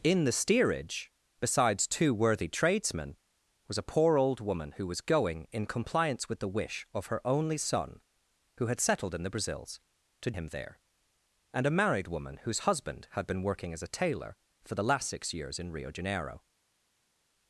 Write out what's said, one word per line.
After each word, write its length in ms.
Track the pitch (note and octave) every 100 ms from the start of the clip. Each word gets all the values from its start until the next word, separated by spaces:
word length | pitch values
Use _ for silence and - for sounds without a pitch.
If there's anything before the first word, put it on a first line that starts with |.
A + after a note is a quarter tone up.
In 200 | D#3 F#3
the 80 | C#3
steerage, 800 | - - A#3 D#3+ C#2 D2+ - - _ _ _
besides 460 | A#2+ - A#2+ G2+
two 300 | - - D#3
worthy 320 | G#2 A2+ G#2+ E2
tradesmen, 680 | - E3 G#3 - E2 C#2+ - _ _ _ _ -
was 100 | G#2
a 160 | -
poor 240 | - E3 D3
old 220 | C3 B2+
woman 340 | G#2 F2+ D2 -
who 100 | F#2+
was 140 | F2
going, 480 | - D#3+ G2 D#2+ -
in 140 | A2+
compliance 640 | G#2 A#2+ A2+ D#3+ E3 B2+ -
with 100 | A2+
the 80 | G2+
wish 400 | G#2 D2+ - -
of 140 | G#2+ -
her 120 | A2+ B2
only 300 | C#3 D#3 D#3
son, 420 | - A2+ C#2+ - _ _ _ _ _ -
who 80 | A#2
had 120 | A#2+
settled 340 | - G#3 F#2+
in 100 | E2
the 60 | F2+
Brazils, 520 | A2 - C#2+ - - _ _ _ _
to 100 | C3
him 160 | G2 D#2+
there, 260 | C#2+ - - _ _ _ _ _ _ _
and 140 | B2+ C#3
a 100 | E3+
married 300 | G#3 A2+ F2
woman 320 | E2 C#2 C#2+
whose 160 | A#2+ A2
husband 480 | - E3+ D2+ - -
had 160 | - F#2
been 160 | F#2
working 300 | F#2+ F#2+ F2+
as 100 | E2
a 60 | F2+
tailor 480 | - F3+ G#2 A1 - _ _
for 120 | - -
the 80 |
last 240 | G#2+ C#3 -
six 240 | F2+ -
years 260 | F2 C#2 -
in 140 | F2
Rio 180 | D#2+ C2+
Janeiro. 520 | E2 F#2 G2 C#2 - _ _ _ _ _ _ _ _ _ _